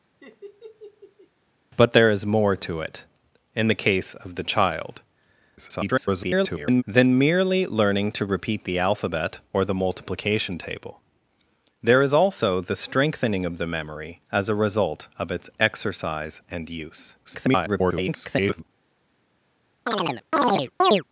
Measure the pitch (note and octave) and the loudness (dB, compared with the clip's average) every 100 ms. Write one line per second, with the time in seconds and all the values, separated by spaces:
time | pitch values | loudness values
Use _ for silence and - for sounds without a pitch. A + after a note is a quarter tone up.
0 | _ _ C4+ _ G#4 _ A4 - G4+ _ | _ _ -20 _ -20 _ -20 -20 -20 _
1 | G4+ _ - _ _ _ _ - A#2+ A#2+ | -20 _ -20 _ _ _ _ 2 6 6
2 | A2+ G#2 G#2 G#2+ G2+ F#2+ - E2 D#2 - | 6 4 0 2 2 0 -4 -6 -8 -12
3 | - _ _ _ _ A#2+ A2 G#2 - F#2+ | -20 _ _ _ _ -2 0 2 2 0
4 | - - F#2 F2+ E2 - F#2 D#2+ - - | -2 -12 -12 -8 -4 0 0 -2 -8 -14
5 | _ _ _ _ _ - - - G2 B2+ | _ _ _ _ _ -20 -12 -6 0 0
6 | - F#2 F2+ F#2 - E2+ - B2+ A#2 A#2 | 0 -2 0 0 0 -2 0 0 4 4
7 | B2+ B2+ C#3+ F3 F#3+ F#3 F#3 G#2+ G#2 G2+ | 6 4 4 2 2 0 0 2 4 4
8 | G#2 - G2+ F#2+ - G#2+ - F2+ F#2 G#2 | 0 -2 -2 -2 -2 -4 -2 0 0 0
9 | F#2+ E2 E2+ - _ G2+ F#2+ F#2+ F#2 - | -2 -2 -4 -8 _ 0 0 0 -2 -4
10 | - F2+ G#2 G#2+ - E2+ - - - - | -8 -4 -2 -2 -2 -8 -10 -12 -12 -18
11 | _ _ _ _ _ _ _ _ A2+ C3 | _ _ _ _ _ _ _ _ 4 4
12 | C#3 D3 F#3+ - G#2+ F#2 F2+ G2+ - C3 | 6 4 2 2 0 0 -2 -6 -2 0
13 | D3 - A#2+ G2 F2+ E2+ E2+ E2 D#2 D2+ | 0 0 -2 0 -2 -4 -4 -4 -6 -10
14 | D#2 E2+ _ G#2 G2+ G#2 G#2+ G#2 F2+ D2+ | -12 -16 _ -2 0 0 0 0 -2 -4
15 | - - F2+ F2 - - A2 - G#2+ F2+ | -12 -10 -6 -6 -8 0 0 0 -6 -4
16 | F2+ D#2 D#2 - _ F2+ D#2+ E2 D#2 - | -6 -6 -8 -12 _ -8 -8 -10 -10 -14
17 | - - - - C3 F#2+ E2+ G2 F#2 E2+ | -18 -18 -18 -4 0 2 2 0 2 0
18 | F#2 - - F#2+ G2 - - _ _ _ | -2 -4 -4 -2 0 -2 -12 _ _ _
19 | _ _ _ _ _ _ _ _ - G#3+ | _ _ _ _ _ _ _ _ -4 -2
20 | E3 A#2+ _ - B3 F#3 B2+ _ F#4 G3 | -2 -6 _ 0 2 2 -2 _ 4 4
21 | - | 2